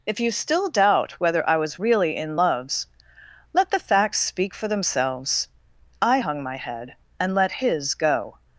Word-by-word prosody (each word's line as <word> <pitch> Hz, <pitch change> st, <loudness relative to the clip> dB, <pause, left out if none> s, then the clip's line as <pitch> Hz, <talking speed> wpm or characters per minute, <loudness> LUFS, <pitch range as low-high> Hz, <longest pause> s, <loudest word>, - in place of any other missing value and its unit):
If 215 Hz, 0 st, -3 dB
you 235 Hz, 0 st, +1 dB
still 330 Hz, -, 0 dB
doubt 205 Hz, -, +4 dB
whether 170 Hz, -2 st, +1 dB
I 160 Hz, -, +4 dB
was 155 Hz, +1 st, -4 dB
really 200 Hz, -5 st, +2 dB
in 155 Hz, 0 st, -5 dB
loves, 150 Hz, -6 st, 0 dB, 0.7 s
let 375 Hz, +1 st, +2 dB
the 390 Hz, -, +2 dB
facts 205 Hz, -, +2 dB
speak 185 Hz, +1 st, -1 dB
for 215 Hz, -, -5 dB
themselves. 135 Hz, -10 st, 0 dB, 0.5 s
I 255 Hz, +3 st, +4 dB
hung 150 Hz, -, -3 dB
my 130 Hz, 0 st, -6 dB
head, 120 Hz, -1 st, -10 dB, 0.2 s
and 185 Hz, +1 st, -1 dB
let 190 Hz, -1 st, +2 dB
his 155 Hz, -, -1 dB
go. 155 Hz, -, -1 dB
185 Hz, 170 wpm, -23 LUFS, 150-215 Hz, 0.7 s, doubt